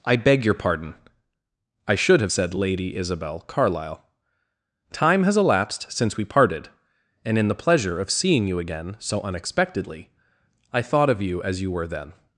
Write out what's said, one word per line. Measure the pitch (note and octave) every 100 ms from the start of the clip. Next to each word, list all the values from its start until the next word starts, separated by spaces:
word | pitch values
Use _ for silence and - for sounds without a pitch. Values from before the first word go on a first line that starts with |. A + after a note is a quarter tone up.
"I | -
beg | B2 C3+ C#3
your | A2
pardon | G2 F#2+ D#2+ D#2+ - _ _ _ _ _ _ _ _ -
I |
should | G2+ - F3+
have | G2
said | - F2
Lady | F#2 F#2+ F#2 F#2 -
Isabel | F2+ E2+ D#2+ E2
Carlyle. | - - A#2 E2 D#2+ D#2+ _ _ _ _ _ _ _ _ _
Time | - D#3 F#3+
has | F#3 G#3
elapsed | F#3 F#2+ G2+ - -
since | - A2 -
we |
parted, | G#2 C#3+ A2+ D#2+ - _ _ _ _ _
and | - A2
in | G#2+
the | G2
pleasure | - E3+ G2 E2+
of | G2
seeing | - F#3 D3 G2+
you | F2+
again | E2+ D#2+ E2+ G#2
so | - G#2
unexpectedly, | G2 F2+ - - F#3 - F2 D#2+ - _ _ _ _ _ _
I | B2
thought | A#2 D3+ C#3+
of | G#2+
you | G2 F2
as | G2 F#2
you | F#2+
were | F2+ E2
then." | D#2 D2 - _